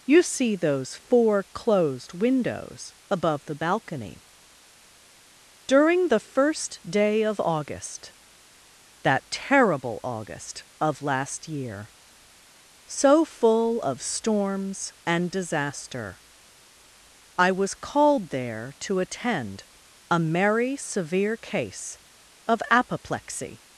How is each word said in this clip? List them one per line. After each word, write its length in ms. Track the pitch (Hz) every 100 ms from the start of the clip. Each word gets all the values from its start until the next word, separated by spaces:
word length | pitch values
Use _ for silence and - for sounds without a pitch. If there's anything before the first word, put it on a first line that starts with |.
You 180 | - 320
see 320 | 339 - 247
those 400 | 196 160 139 131
four 500 | - - 247 226 202 -
closed 600 | - - 202 156 127 -
windows 840 | 175 233 262 180 98 - - - - -
above 340 | 196 170 147
the 100 | -
balcony? 680 | 147 160 208 - 143 104 - - - - - - - - - - - - - - - -
During 400 | 269 311 359 359
the 120 | 214
first 600 | - - 285 311 - - 185
day 340 | 208 208 214
of 180 | 214 202
August, 760 | 170 160 151 90 - - - - - - - - - - - -
that 260 | 160 131 -
terrible 720 | - - 277 233 143 123 110
August 600 | 123 113 107 82 - - - -
of 240 | 156 143
last 440 | 143 131 135 - -
year, 440 | 147 127 101 107 - - - - - - - - -
so 380 | - - 269 302
full 560 | 320 - 226 220 226 233
of 180 | - 131
storms 920 | - - 226 214 196 196 196 196 - -
and 260 | - 170 175
disaster, 920 | 190 180 156 143 - - 127 104 90 - - - - - - - - - - - -
I 140 | 180
was 240 | 190 196
called 540 | - - 285 294 277 175
there 440 | 135 123 110 123 -
to 180 | - 185
attend 680 | 185 - 240 190 110 98 - - - - -
a 100 | 175
merry 580 | 160 165 208 220 247 277
severe 600 | - 208 156 180 202 226
case 600 | - 196 107 - - - - - - - -
of 160 | 226 -
apoplexy. 920 | 233 254 170 - 127 - - - 113 -